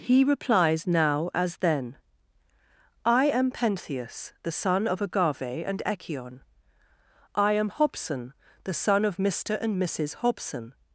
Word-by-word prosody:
He 255 Hz, +2 st, +6 dB
replies 185 Hz, -, +3 dB
now 160 Hz, -1 st, +2 dB
as 180 Hz, 0 st, -1 dB
then: 140 Hz, -8 st, 0 dB, 1.1 s
I 245 Hz, +4 st, +5 dB
am 260 Hz, -2 st, +2 dB
Pentheus, 175 Hz, -, -4 dB
the 165 Hz, -, -3 dB
son 190 Hz, +6 st, +1 dB
of 185 Hz, -1 st, -1 dB
Agave 165 Hz, -8 st, -1 dB
and 195 Hz, 0 st, -3 dB
Echion, 135 Hz, -9 st, -6 dB, 0.9 s
I 205 Hz, +1 st, +3 dB
am 210 Hz, 0 st, +1 dB
Hobson 145 Hz, -, -2 dB, 0.3 s
the 190 Hz, -, -3 dB
son 200 Hz, +4 st, +3 dB
of 200 Hz, -3 st, -1 dB
Mister 200 Hz, +2 st, 0 dB
and 215 Hz, -3 st, -1 dB
Missus 160 Hz, -4 st, -2 dB
Hobson 135 Hz, -, -3 dB
185 Hz, 130 wpm, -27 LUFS, 155-210 Hz, 1.1 s, He